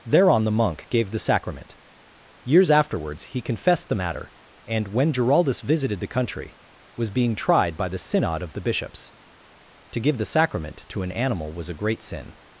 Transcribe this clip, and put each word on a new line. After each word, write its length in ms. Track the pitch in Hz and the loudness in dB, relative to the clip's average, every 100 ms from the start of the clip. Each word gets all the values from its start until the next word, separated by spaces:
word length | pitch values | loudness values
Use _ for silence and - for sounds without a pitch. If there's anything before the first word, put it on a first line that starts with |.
Thereon 380 | 113 147 190 117 | 4 4 6 4
the 80 | 110 | 4
monk 360 | 107 107 78 - | 2 2 0 -2
gave 220 | 117 101 | 0 0
the 80 | 107 | -2
sacrament. 580 | - 107 - 71 - - - - - - - - | 2 2 0 -10 -14 -20 -20 -20 -20 -20 -20 -14
Years 280 | 123 160 170 | 4 4 6
afterwards 520 | 151 147 85 76 76 | 4 2 -4 -6 -8
he 180 | - 127 | -6 -6
confessed 480 | - 113 - 175 - | -4 0 2 0 0
the 60 | |
matter, 360 | 110 90 69 - - - - | -2 -2 -4 -10 -18 -20 -20
and 220 | - 113 98 | -4 -2 0
when 260 | 107 156 | 0 2
Giraldus 480 | 127 120 151 156 123 | 2 2 4 2 -2
visited 380 | 110 156 135 98 | 0 0 0 -2
the 80 | 101 | -2
country, 500 | 127 123 - - - - - - | -2 -4 -6 -12 -16 -20 -20 -18
was 160 | - 113 | -6 -2
being 240 | 101 120 | 0 0
tried 420 | 110 - 160 87 80 | 0 2 4 2 -2
by 100 | 92 | -4
the 100 | 90 | -2
synod 440 | - 196 104 80 | 0 0 0 -2
of 120 | 82 | -6
the 80 | - | -4
bishops. 520 | 92 110 - - - - - - - - - - - | -4 -4 -6 -8 -8 -10 -20 -20 -20 -20 -20 -20 -8
To 80 | 120 | -2
give 180 | 123 127 | -2 0
the 80 | |
sacrament 600 | 107 151 160 90 76 - - | 0 2 0 -2 -6 -12 -10
to 120 | - | -6
an 100 | 92 | -4
animal 400 | 98 131 98 78 | -2 -2 -2 -4
was 180 | 80 82 | -6 -8
a 40 | |
great 280 | 78 104 113 | -4 -4 -2
sin. 360 | - 76 - - - - | -4 -6 -10 -18 -20 -20